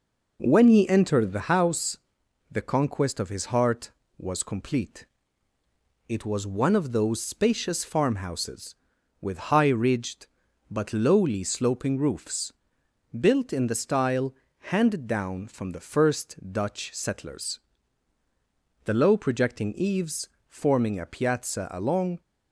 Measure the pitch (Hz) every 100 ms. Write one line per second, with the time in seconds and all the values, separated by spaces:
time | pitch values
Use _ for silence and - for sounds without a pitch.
0 | _ _ _ _ 107 175 240 220 - 196
1 | 185 139 104 101 - 180 175 165 - -
2 | _ _ _ _ _ 107 - 131 143 -
3 | 139 - 98 101 - 120 123 117 - _
4 | _ _ 95 90 - 101 - 143 92 -
5 | - _ _ _ _ _ _ _ _ _
6 | - 110 107 104 101 98 143 208 143 117
7 | 110 117 - - 220 233 - 170 - 160
8 | 139 101 92 82 - 62 - - _ _
9 | _ _ 98 90 - 151 147 120 123 127
10 | 117 - - _ _ _ _ 107 104 110
11 | 120 202 170 101 90 - 123 127 139 135
12 | 147 104 - - - _ _ _ _ _
13 | _ 117 185 277 247 143 120 - - 139
14 | 127 127 135 _ _ _ - 185 233 202
15 | 117 110 95 92 104 - 95 85 - 147
16 | 156 143 - - 95 101 104 - - -
17 | - 98 78 67 - - _ _ _ _
18 | _ _ _ _ _ _ _ _ - 107
19 | 165 214 - 120 123 - 104 - 196 190
20 | 165 - - _ _ - 147 135 113 98
21 | 80 - 123 123 - - 95 90 107 185
22 | 185 175 _ _ _